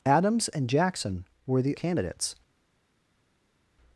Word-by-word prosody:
Adams 205 - +5
and 140 -5 -3
Jackson 125 - 0 0.2
were 130 -1 +2
the 140 +2 -1
candidates. 170 -1 -2
145 Hz, 90 wpm, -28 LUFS, 130-180 Hz, 0.2 s, Adams